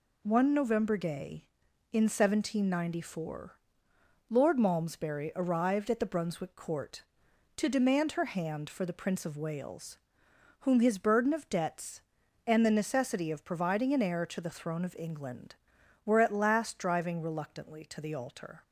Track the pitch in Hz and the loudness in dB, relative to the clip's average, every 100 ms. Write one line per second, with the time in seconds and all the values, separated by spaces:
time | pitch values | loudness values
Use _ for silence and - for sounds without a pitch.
0 | _ _ 208 233 277 294 254 220 220 208 | _ _ 2 4 4 4 2 2 2 0
1 | 170 143 156 156 _ _ _ _ _ 226 | -2 -6 -10 -12 _ _ _ _ _ 2
2 | 220 - 202 214 - 214 196 175 170 170 | 2 4 4 4 0 -2 0 0 -2 -6
3 | - - 160 - - - _ _ _ _ | -8 -10 -8 -10 -12 -20 _ _ _ _
4 | _ _ _ 226 302 277 208 170 165 - | _ _ _ 4 4 4 2 2 -2 -6
5 | 160 147 156 180 175 165 180 202 202 226 | -6 -4 -6 -4 -2 0 0 0 -2 -2
6 | 208 175 170 - 180 - - 151 120 - | 0 -2 -2 -6 -12 -12 -6 -6 -6 -14
7 | _ _ _ _ _ - 302 262 254 277 | _ _ _ _ _ -4 0 2 4 4
8 | 311 - 294 190 160 151 151 - 180 - | 2 -2 -2 -2 -4 -6 -8 -6 -6 -4
9 | 202 185 170 147 156 147 - 87 - - | -2 -2 -4 -6 -6 -6 -10 -12 -16 -18
10 | _ _ _ _ _ _ 269 254 247 190 | _ _ _ _ _ _ 2 6 4 4
11 | 214 226 254 311 - 269 247 - - - | 4 4 4 -2 -2 -2 -2 -6 -16 -16
12 | _ _ _ _ - 220 226 214 202 262 | _ _ _ _ 2 4 6 4 2 0
13 | 254 196 160 151 - 170 175 208 262 285 | 0 -4 -4 -6 -6 -2 0 0 2 2
14 | 190 170 170 - 170 - 165 165 180 - | 2 0 -2 -4 -8 -6 -4 -4 -4 -6
15 | 165 151 135 123 - - _ _ _ _ | -8 -8 -8 -10 -16 -20 _ _ _ _
16 | - 220 226 202 208 226 220 - 185 175 | 2 6 6 4 2 2 0 -4 0 0
17 | 175 170 160 156 147 - - 156 156 - | -2 -4 -4 -6 -8 -14 -14 -16 -14 -12
18 | 151 151 123 - - 165 _ | -8 -8 -8 -14 -16 -18 _